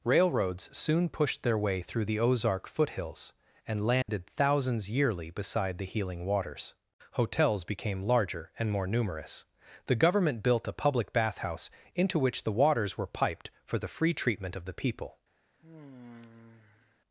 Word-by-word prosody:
Railroads 115 - +2
soon 165 +2 +3
pushed 150 -3 -1
their 120 -3 +2
way 100 -4 0
through 110 +4 -3
the 110 +1 -1
Ozark 115 -5 +2
foothills 155 -1 -2 0.3
and 105 -1 -2
landed 110 -6 +1
thousands 130 -7 +1
yearly 110 - 0
beside 95 0 0
the 95 - -5
healing 95 -3 -4
waters. 100 -2 -2 0.4
Hotels 105 -4 +2
became 100 +1 -4
larger 100 -7 0
and 115 -2 -1
more 100 -2 -1
numerous. 100 -8 -2 0.4
The 125 - +1
government 165 - +4
built 120 -1 +2
a - - -3
public 130 -6 0
bathhouse 110 -3 0 0.2
into 180 -1 +2
which 130 -4 +1
the 110 - -1
waters 115 -3 +3
were - - -2
piped - - -3
for - - -2
the - - -5
free 165 +1 +1
treatment 105 - -1
of 95 -2 -9
the 95 - -8
people. - - -5
110 Hz, 145 wpm, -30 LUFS, 95-130 Hz, 0.4 s, government